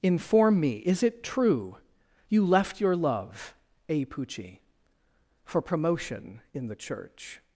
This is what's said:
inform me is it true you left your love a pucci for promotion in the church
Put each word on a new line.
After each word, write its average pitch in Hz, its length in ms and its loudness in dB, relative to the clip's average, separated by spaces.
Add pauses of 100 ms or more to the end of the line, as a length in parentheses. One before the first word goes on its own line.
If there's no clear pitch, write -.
inform 208 560 4
me 135 180 0
is 180 260 0
it 233 200 -2
true 131 540 0 (500)
you 208 180 4
left 185 340 2
your 190 160 2
love 110 580 -4 (360)
a 151 160 0
pucci 104 540 -10 (840)
for - 180 -2
promotion 156 800 -4 (120)
in 131 140 -8
the 107 80 -8
church - 680 -12 (140)